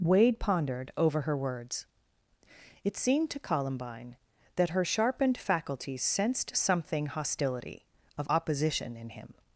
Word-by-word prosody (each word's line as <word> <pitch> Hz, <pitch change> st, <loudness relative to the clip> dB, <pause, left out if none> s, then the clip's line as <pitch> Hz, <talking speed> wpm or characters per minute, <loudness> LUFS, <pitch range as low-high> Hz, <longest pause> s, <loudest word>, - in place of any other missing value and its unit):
Wade 210 Hz, +7 st, +6 dB
pondered 140 Hz, -, -1 dB
over 155 Hz, -1 st, +3 dB
her 150 Hz, 0 st, -1 dB
words. 125 Hz, -3 st, -4 dB, 1.0 s
It 200 Hz, -, -2 dB
seemed 295 Hz, +5 st, +3 dB
to 285 Hz, -, -5 dB
Columbine 125 Hz, -, -4 dB, 0.4 s
that 175 Hz, -2 st, +2 dB
her 185 Hz, +1 st, +2 dB
sharpened 250 Hz, +7 st, +2 dB
faculties 135 Hz, -4 st, -2 dB
sensed 230 Hz, +6 st, +1 dB
something 160 Hz, -5 st, +2 dB
hostility, 140 Hz, -4 st, -3 dB, 0.3 s
of 145 Hz, -, -4 dB
opposition 155 Hz, -6 st, +1 dB
in 115 Hz, 0 st, -11 dB
him. -, -, -14 dB
155 Hz, 125 wpm, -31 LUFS, 130-195 Hz, 1.0 s, Wade